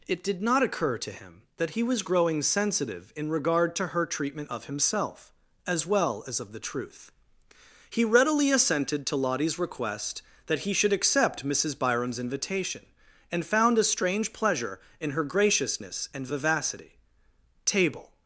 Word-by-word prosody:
It 180 -1 -3
did 195 -1 -3
not 250 +4 +4
occur 240 - -1
to - - -7
him 90 +2 -18
that 165 -1 -2
he 230 +8 -2
was 240 -3 0
growing 170 -4 +2
sensitive 145 - 0
in 150 0 -5
regard 165 +2 +1
to 190 -1 -1
her 170 +1 -1
treatment 145 0 -5
of - - -7
himself, 140 0 -1 0.3
as 170 -3 -1
well 205 +1 +1
as - - -2
of - - -11
the - - -10
truth. - - -9 0.8
He 235 -1 +1
readily 275 +5 +5
assented 150 - +3
to - - 0
Lottie's 140 +4 0
request 110 -12 -4 0.2
that 155 - -1
he 200 - -2
should 205 +1 +4
accept 265 - +3
Missus 145 +2 +1
Byram's 125 -2 -1
invitation, 140 +9 -4 0.5
and 170 -1 -2
found 225 +2 +4
a 220 - +6
strange 210 +1 +1
pleasure 215 -4 -1 0.2
in 155 -2 -3
her 160 +4 -1
graciousness 140 - +1
and 135 -2 -7
vivacity 150 +3 -1 0.7
table. - - +2
165 Hz, 160 wpm, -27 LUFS, 140-205 Hz, 0.8 s, a